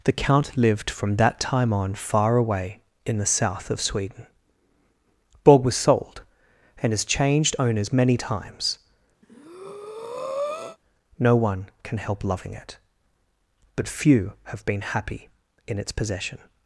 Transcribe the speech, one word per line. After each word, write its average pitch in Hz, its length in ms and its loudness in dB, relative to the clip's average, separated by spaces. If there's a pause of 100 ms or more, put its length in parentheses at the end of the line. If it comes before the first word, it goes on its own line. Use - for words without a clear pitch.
The - 80 2
count - 460 2
lived 113 320 2
from 101 280 -2
that 113 220 2
time 123 320 0
on 98 220 0
far 107 420 0
away 101 440 0 (260)
in 113 140 -2
the 101 60 -2
South - 440 -2
of 110 120 -4
Sweden. - 440 -6 (1160)
Borg 143 200 10
was 123 120 0
sold - 480 0 (580)
and 117 100 2
has 104 140 -2
changed 143 520 2
owners 110 360 0
many 127 240 4
times. - 640 -6 (2500)
No 120 160 4
one 101 320 -2 (160)
can 110 160 -8
help - 240 -6
loving 95 300 -4
it. - 240 -18 (1000)
But - 140 -4
few 123 460 2 (100)
have - 200 -12
been 101 160 -2
happy - 480 -8 (380)
in 110 100 -6
its 104 140 -6
possession. 107 480 -6 (260)